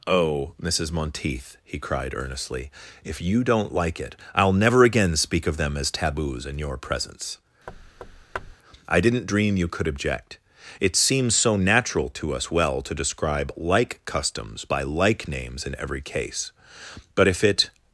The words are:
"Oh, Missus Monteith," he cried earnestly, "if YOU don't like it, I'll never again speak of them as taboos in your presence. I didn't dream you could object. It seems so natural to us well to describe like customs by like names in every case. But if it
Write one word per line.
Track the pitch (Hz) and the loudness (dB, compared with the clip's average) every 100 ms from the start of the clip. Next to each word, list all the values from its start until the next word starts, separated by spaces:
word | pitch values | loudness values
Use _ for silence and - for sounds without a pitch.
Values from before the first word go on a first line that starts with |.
| 82 | 2
"Oh, | 90 80 73 69 - | 2 2 0 -4 -6
Missus | 82 - 78 | -4 -2 -2
Monteith," | 82 78 - 78 64 - - | -2 -4 -4 -4 -6 -10 -20
he | _ 71 | _ -10
cried | - 69 64 | -6 -4 -4
earnestly, | 64 65 65 - 64 69 - - - | -8 -8 -8 -8 -8 -10 -16 -20 -16
"if | - - | -12 -6
YOU | 85 113 | 0 2
don't | 123 113 101 | 4 2 2
like | 87 85 82 | 0 -2 -4
it, | 65 - - | -12 -14 -4
I'll | - 98 | 2 4
never | 95 117 123 | 6 6 8
again | 123 113 95 | 8 6 2
speak | 78 - 85 | 0 0 0
of | 87 78 | -2 -2
them | 73 71 | -4 -2
as | 67 | -4
taboos | - 80 73 73 62 67 | -2 -4 -2 -6 -6 -8
in | 71 | -8
your | 73 65 | -8 -8
presence. | - 64 - - - - _ _ - - - - - - - - - - _ - - | -6 -6 -6 -10 -12 -12 _ _ -18 -18 -20 -20 -20 -20 -12 -12 -12 -20 _ -20 0
I | 87 | 4
didn't | 107 123 90 | 4 2 0
dream | 104 104 98 | 2 2 2
you | 85 | 0
could | - 80 | -2 -4
object. | 73 76 64 _ - _ _ - - | -2 -4 -4 _ -20 _ _ -20 -2
It | 98 - | 0 2
seems | - 135 123 - | 2 2 2 2
so | 120 101 | 4 4
natural | 92 117 123 87 64 | 4 4 2 -2 -2
to | - 76 | -4 -4
us | 65 - | -4 0
well | 82 78 67 | 2 2 0
to | - | -4
describe | 73 - - 78 73 69 - | -4 -4 -2 -2 -2 -4 -4
like | 82 98 123 - | 2 2 2 -4
customs | - 78 - - 55 55 | -6 -4 -4 -6 -10 -12
by | - 71 | -4 -2
like | 67 78 98 113 - | -2 2 2 2 -4
names | 69 60 65 | -8 -8 -8
in | 69 | -8
every | 69 69 69 | -6 -6 -6
case. | 67 - 58 - - _ - - - - _ | -6 -6 -4 -8 -10 _ -20 -20 -18 -18 _
But | - 95 | 4 6
if | 90 | 6
it | 104 101 - _ _ | 4 4 0 _ _